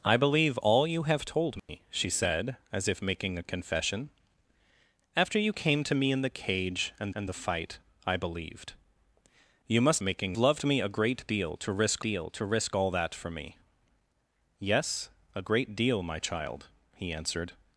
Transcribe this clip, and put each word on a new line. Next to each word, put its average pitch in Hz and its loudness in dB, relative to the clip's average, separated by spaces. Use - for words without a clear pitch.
"I 110 6
believe 143 4
all 123 4
you 165 0
have 151 2
told 156 0
me," - -14
she - -2
said, 92 0
as 95 -2
if 98 0
making 95 -2
a 85 -6
confession. 90 -4
"After 185 2
you 214 4
came 147 2
to 147 2
me 135 4
in 135 2
the 131 0
cage 92 -2
and 104 -4
and 101 -4
the 92 -4
fight - -4
I 92 2
believed. 85 -8
You 113 4
must 147 4
making 95 -2
loved 143 2
me 139 2
a 101 -2
great 110 -2
deal 90 -2
to - -4
risk 104 0
deal 95 -4
to - -6
risk 107 -2
all 95 2
that 85 -2
for - -10
me." 76 -10
"Yes, 104 0
a 98 -4
great 107 0
deal, 117 2
my 80 -6
child," 73 -6
he 87 -6
answered. 82 -4